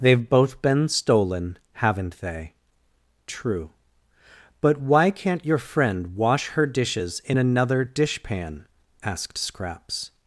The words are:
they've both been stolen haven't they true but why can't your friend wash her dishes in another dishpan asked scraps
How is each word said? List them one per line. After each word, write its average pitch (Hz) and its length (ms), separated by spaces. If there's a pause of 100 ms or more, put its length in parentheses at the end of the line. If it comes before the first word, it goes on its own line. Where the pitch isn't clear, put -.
they've 123 280
both 131 340
been 143 260
stolen 92 680 (140)
haven't 98 480
they 80 320 (760)
true 87 420 (880)
but 147 220
why 147 300
can't 180 340
your 151 140
friend 95 560
wash 113 340
her 156 160
dishes 120 600
in 135 120
another 127 480
dishpan 95 840 (360)
asked - 360
scraps - 760 (160)